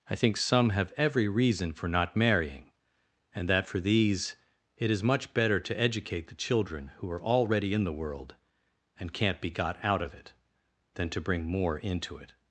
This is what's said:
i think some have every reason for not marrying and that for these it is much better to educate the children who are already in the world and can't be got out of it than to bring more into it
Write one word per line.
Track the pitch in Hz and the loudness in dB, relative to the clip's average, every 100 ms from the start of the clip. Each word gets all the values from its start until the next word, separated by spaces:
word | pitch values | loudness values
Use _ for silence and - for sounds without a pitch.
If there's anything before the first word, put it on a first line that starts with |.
| - | -6
i | |
think | - 120 101 | 0 0 0
some | - 123 120 | 2 4 4
have | 101 92 - | 2 -2 0
every | 151 131 104 | 0 2 0
reason | 101 127 92 87 | 2 2 2 -4
for | - 87 | -4 -2
not | 87 87 | 0 0
marrying | 107 117 98 76 67 - _ _ _ _ _ _ | 2 4 4 0 -8 -18 _ _ _ _ _ _
and | - 90 | -6 2
that | 95 95 | 2 2
for | 98 | -2
these | 92 110 107 95 - - _ _ _ _ | 2 4 4 0 -4 -12 _ _ _ _
it | 113 | -2
is | 104 | 0
much | 113 131 - | 2 0 0
better | - 113 98 | 0 2 2
to | - 107 | 0 0
educate | 120 110 - 87 80 | 0 0 -4 -6 -8
the | |
children | - - 120 90 78 71 - | -12 0 0 0 -6 -10 -10
who | 92 | -8
are | 85 | -4
already | 110 127 110 107 101 | 2 2 4 2 2
in | 107 | 0
the | 92 | 0
world | 76 78 69 67 - _ _ _ _ _ - | -2 -6 -6 -12 -18 _ _ _ _ _ -12
and | 87 | -10
can't | - 104 92 | -2 -2 -2
be | 87 | -6
got | 80 85 87 | -2 -4 -2
out | 104 98 | 0 0
of | 82 | -2
it | - - _ _ _ _ _ _ | -8 -20 _ _ _ _ _ _
than | - 85 | -4 -4
to | - | -2
bring | 82 87 | -2 -2
more | 82 95 90 76 | 0 0 0 0
into | 101 90 - 71 | -2 -4 -4 -12
it | - _ _ | -16 _ _